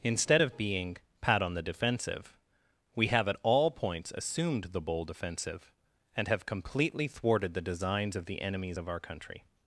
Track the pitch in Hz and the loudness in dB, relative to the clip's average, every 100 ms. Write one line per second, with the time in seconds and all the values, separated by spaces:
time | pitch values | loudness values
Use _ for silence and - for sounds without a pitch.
0 | 120 113 - 156 143 - 104 95 90 92 | 2 0 6 6 6 0 -2 0 -4 -8
1 | _ _ - 107 90 87 80 - 117 123 | _ _ 4 4 4 0 -4 -2 0 0
2 | - - - _ _ _ _ _ _ - | -4 -6 -10 _ _ _ _ _ _ 0
3 | 110 120 101 - 113 131 160 - 104 85 | 4 4 2 0 4 4 4 0 -2 -2
4 | - - - - 170 127 87 92 80 82 | -6 -8 -6 -2 0 0 -2 -4 -2 -2
5 | 82 87 87 82 - 85 - _ _ _ | -4 -6 -6 -6 -8 -10 -14 _ _ _
6 | _ - 104 107 - 98 - 131 156 147 | _ -4 0 0 0 -6 -4 -2 -2 -2
7 | 147 - 117 107 95 85 87 87 92 101 | -6 0 2 4 2 -2 -4 -2 0 0
8 | 104 98 85 98 95 98 92 87 85 85 | 0 -4 -6 -6 -4 -4 -4 -6 -6 -6
9 | - 78 - - _ _ | -8 -12 -12 -16 _ _